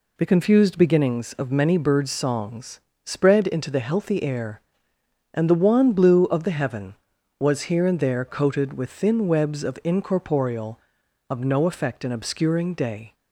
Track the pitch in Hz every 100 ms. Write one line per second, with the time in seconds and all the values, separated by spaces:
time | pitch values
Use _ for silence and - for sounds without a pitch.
0 | _ _ 170 180 185 208 208 - 170 160
1 | 135 120 113 - 131 139 147 185 147 143
2 | 139 - 139 120 104 113 - - _ _
3 | - - 185 214 180 165 147 135 117 180
4 | - 196 143 123 110 107 _ _ _ _
5 | _ _ _ - 165 170 196 240 269 196
6 | 185 180 180 165 170 151 135 110 95 -
7 | _ _ _ _ 139 139 - 170 180 175
8 | 139 123 127 - 143 143 139 139 127 -
9 | 202 226 196 156 151 147 139 131 170 185
10 | - 185 - 147 127 117 110 113 _ _
11 | _ _ _ 123 131 135 175 - 139 -
12 | 131 120 - - 160 165 175 170 123 107
13 | 113 _ _